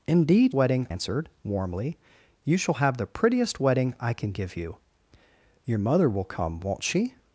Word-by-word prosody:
"Indeed," 175 +10 +5
wedding 130 -1 +2
answered, 120 - -4 0.2
warmly, 100 - -4 0.5
"you 160 +5 +2
shall 175 -3 0
have 140 -3 +2
the - - -4
prettiest 235 - +1
wedding 130 -2 +2
I 120 -1 -1
can 105 -3 -6
give 95 -3 -7
you. 85 -1 -8 0.8
Your 115 -3 -2
mother 150 - +4
will 100 -4 -3
come, 80 -3 -5
won't 95 +2 -5
she?" 230 +9 0
130 Hz, 165 wpm, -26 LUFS, 100-165 Hz, 0.8 s, Indeed